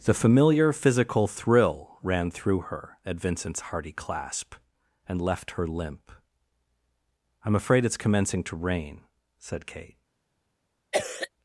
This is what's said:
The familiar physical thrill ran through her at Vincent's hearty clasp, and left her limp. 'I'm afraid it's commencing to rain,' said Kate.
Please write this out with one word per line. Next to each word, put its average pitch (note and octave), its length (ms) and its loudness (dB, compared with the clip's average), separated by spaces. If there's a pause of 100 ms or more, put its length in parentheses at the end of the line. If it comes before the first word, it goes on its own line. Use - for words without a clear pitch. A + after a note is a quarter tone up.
The A2+ 120 2
familiar D3+ 580 6
physical A#2+ 540 2
thrill G#2+ 720 2
ran F2+ 300 0
through G2 300 0
her - 440 -12
at F2+ 140 -6
Vincent's F2 500 -6
hearty D#2 220 -6
clasp, - 640 -10 (520)
and F2+ 140 -4
left F2+ 400 -4
her E2+ 60 -2
limp. D#2+ 440 -8 (1300)
'I'm G#2+ 120 0
afraid B2+ 300 2
it's - 160 -4
commencing G2 440 2
to - 100 -10
rain,' E2 480 -4 (340)
said - 300 -10
Kate. - 300 -18 (1500)